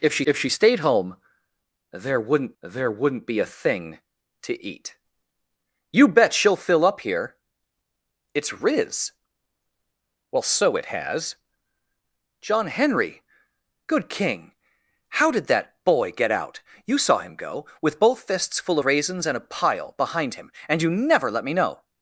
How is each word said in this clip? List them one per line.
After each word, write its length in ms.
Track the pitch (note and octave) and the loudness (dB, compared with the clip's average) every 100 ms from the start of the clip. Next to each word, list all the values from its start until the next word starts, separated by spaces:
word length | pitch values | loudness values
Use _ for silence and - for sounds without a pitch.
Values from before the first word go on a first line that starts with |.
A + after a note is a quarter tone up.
If 100 | D3+ | 0
she 140 | - | 0
if 100 | C#3 | 0
she 140 | C#3+ C3 | 0 -2
stayed 300 | - A3 A#3+ | 4 4 4
home, 380 | D3+ A2+ F#2 F2+ _ _ _ _ _ _ _ | 2 2 0 -10 _ _ _ _ _ _ _
there 260 | F#2 A#2+ C3 | -10 -4 -4
wouldn't 360 | A2 C#3+ B2 _ | 0 0 0 _
there 280 | F2+ A2+ B2+ | -12 -4 -4
wouldn't 380 | G#2 C#3 B2 - | 0 -2 -2 -4
be 120 | G#2+ | -2
a 160 | F2+ | -4
thing 440 | - D#3+ G#2 E2 E2 _ _ _ _ | -2 -2 -2 -8 -16 _ _ _ _
To 100 | - A#2+ | -8 -8
eat. 340 | G2+ - - _ _ _ _ _ _ _ _ _ _ | -8 -14 -18 _ _ _ _ _ _ _ _ _ _
You 160 | F#3+ C4+ | 6 6
bet 260 | F3 A3 | 8 4
she'll 300 | - G#3 F#3 | 4 2 2
fill 220 | - E3 | 2 4
up 160 | F3 G3+ | 4 2
here! 340 | A2 F2 - _ _ _ _ _ _ _ _ _ _ | -4 -4 -6 _ _ _ _ _ _ _ _ _ _
"It's 200 | D3 - | -6 -6
riz?" 580 | G2 F3+ D4+ - - - _ _ _ _ _ _ _ _ _ _ _ _ | -2 0 0 -2 -6 -10 _ _ _ _ _ _ _ _ _ _ _ _
Well, 120 | C3+ | -4
so 340 | - - G3 G2 | -2 2 2 0
it 80 | |
has. 500 | - F2+ C#2+ C#3 - - _ _ _ _ _ _ _ _ _ _ | -4 -8 -6 -6 -8 -14 _ _ _ _ _ _ _ _ _ _
John 260 | - G#3+ F#3+ | -4 -2 -2
Henry! 560 | F3 D4 F3+ F2 - _ _ _ _ _ _ - | 0 0 2 -2 -4 _ _ _ _ _ _ -2
Good 220 | D#4 - | -2 -2
king! 440 | - F#3 F#2 E2 _ _ _ _ _ _ - | -4 -4 -4 -10 _ _ _ _ _ _ 0
How 120 | D#4 | 0
did 140 | B3 C#3 | 0 0
that 280 | A#2 - _ | 0 0 _
boy 300 | - D3 F#2+ | 2 2 0
get 180 | - A2+ | 0 0
out? 300 | G#2 D2+ - _ - | 0 -4 -12 _ -16
You 120 | - C#4 | -4 -2
saw 200 | - A2 | 2 2
him 180 | F2 | 0
go 300 | D#2+ D#2 A2 - - | -14 -10 -10 -12 -4
With 180 | D#3 - | -4 4
both 240 | A3 B3+ | 2 2
fists 380 | - F#3+ - - | -4 -4 -4 -6
full 180 | - D#3+ | -2 0
raisins 420 | C3+ C#3+ C#3+ F#3 D#3+ | 2 0 -2 -4 -4
and 100 | B2 | -4
a 120 | - | -8
pile 460 | - E3 G2 C#2+ - | -2 -2 -2 -8 -6
Behind 380 | C3 E3+ C#3 G2 | -4 -2 -6 -8
him, 160 | D#2 - - | -18 -20 -4
and 120 | D#3+ | 0
you 100 | E3 | 0
never 400 | F3+ C#4+ D4+ B2 | 0 2 2 2
let 120 | A2 | -4
me 100 | C3 | -2
know! 280 | F3 A#2+ - _ _ | -2 -2 -4 _ _